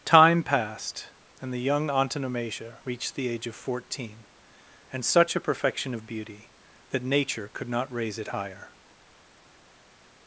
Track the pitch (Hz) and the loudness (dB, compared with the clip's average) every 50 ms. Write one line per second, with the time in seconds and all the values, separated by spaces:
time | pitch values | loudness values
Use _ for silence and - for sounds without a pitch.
0 | _ - 170 160 160 165 170 170 156 - 139 127 110 107 110 - - - - - | _ 8 10 10 10 10 8 4 2 2 0 0 0 -2 -8 -10 -12 -12 -12 -12
1 | - - - - - - - - - 127 127 123 123 135 143 147 156 156 139 135 | -14 -14 -20 -20 -20 -20 -16 -10 -8 -6 -4 -2 0 0 0 0 0 2 2 2
2 | 135 135 - 147 135 127 123 120 120 113 - - 113 113 117 - - 131 123 117 | 2 2 -2 -4 -4 -4 -4 -4 -4 -4 -6 -10 -12 -14 -16 -10 -8 -8 -6 -4
3 | - - - - 131 120 117 113 113 117 107 - - - 123 123 120 - - - | -6 -6 -4 -4 -2 -2 -2 -2 -4 -8 -8 -6 -4 -4 -4 -4 -4 -8 -10 -10
4 | 123 107 107 113 110 - - - - - - - - - - - - - - 131 | -10 -12 -12 -18 -20 -20 -20 -20 -20 -20 -20 -20 -20 -20 -20 -20 -16 -10 -8 -4
5 | 123 - - 170 170 170 - 175 - - 135 - - 135 - - - 135 123 113 | -2 4 6 6 6 6 2 -4 -2 -2 -2 0 0 0 0 -2 -6 -4 -6 -6
6 | 110 110 117 110 110 - 104 104 - - - - - - - - - - - 127 | -6 -6 -8 -8 -6 -8 -12 -16 -18 -20 -20 -20 -20 -20 -20 -20 -10 -6 -4 -4
7 | 123 127 135 143 135 - - 117 101 104 - - 127 120 123 120 131 131 127 120 | 0 2 2 2 2 0 -4 -8 -8 -10 -8 -8 -6 -2 -2 -2 -2 -2 -4 -4
8 | 117 110 101 110 104 - - 110 98 98 95 98 - - - - - - - - | -4 -4 -4 -6 -6 -4 -4 -4 -6 -6 -10 -14 -18 -20 -20 -20 -20 -20 -20 -20
9 | - - - - - - - - - - - - - - - - - - - - | -20 -20 -20 -20 -20 -20 -20 -20 -20 -20 -20 -20 -20 -20 -20 -20 -20 -20 -20 -20
10 | - - - - - | -20 -20 -20 -20 -20